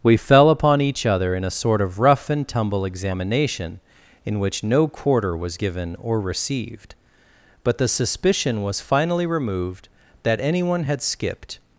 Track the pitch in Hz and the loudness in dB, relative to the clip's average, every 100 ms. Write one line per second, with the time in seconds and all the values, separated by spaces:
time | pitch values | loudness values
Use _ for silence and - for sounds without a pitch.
0 | 117 113 - 139 151 156 151 143 139 - | 6 4 6 8 8 6 4 2 0 0
1 | 117 95 92 92 92 - 117 107 95 92 | 0 0 0 0 -2 -2 0 2 0 2
2 | 127 139 - 147 135 120 107 101 95 90 | 4 4 0 -4 -2 -2 0 -2 -4 -4
3 | 98 92 92 123 143 - 85 92 _ _ | -4 -4 -2 0 -2 -4 -8 -10 _ _
4 | _ _ - 104 98 - 107 131 160 - | _ _ -6 -2 -2 -2 0 2 2 -2
5 | 143 127 98 82 87 82 101 87 85 87 | 0 2 0 -4 -6 -4 -6 -4 -8 -8
6 | 113 113 95 - - 139 107 110 - - | -4 -2 -2 -6 -4 -6 -6 -12 -20 -20
7 | _ _ _ _ _ _ 123 - 131 - | _ _ _ _ _ _ -2 0 -2 0
8 | 123 - 190 202 139 110 101 98 - 135 | -2 0 0 0 -2 -2 -4 -6 -2 0
9 | 165 175 175 165 120 95 90 92 - _ | 0 -2 -2 -2 -2 -2 -4 -8 -18 _
10 | _ _ 113 113 139 175 175 175 143 143 | _ _ -2 0 0 0 0 -2 -2 -4
11 | - - 95 - - - _ | -4 -4 -6 -6 -14 -20 _